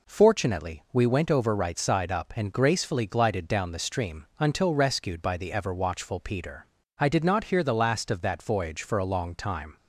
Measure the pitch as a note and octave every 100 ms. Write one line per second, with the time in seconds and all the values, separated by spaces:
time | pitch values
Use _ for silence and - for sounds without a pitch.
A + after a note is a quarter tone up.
0 | _ - G#3+ G#3+ C#3 F2 D#2+ D#2+ _ B2+
1 | A#2+ C3 E3 C#3+ A2+ G#2 F2 E2+ - G2+
2 | F2+ F2+ - - G#2 A#2 C3+ F#3 - C3+
3 | G#2+ A#2 A#2 F#2+ E2 G#2+ F2+ E2+ - -
4 | G2+ D#2+ - _ D3+ - F#3+ D3 C3+ -
5 | - E2 F#2 F2+ F2+ G#2+ F#2+ F2+ F#2 F2
6 | - F#2 - G2 D#2 C#2 - _ _ -
7 | D3 D#3+ E3+ G#3 - F#3 C#3 A2+ A2+ A2+
8 | - G2 G2 F2 - G#2 E2 D#2 - G#2
9 | F#2+ F#2 F2 E2+ G#2 E2 D#2 -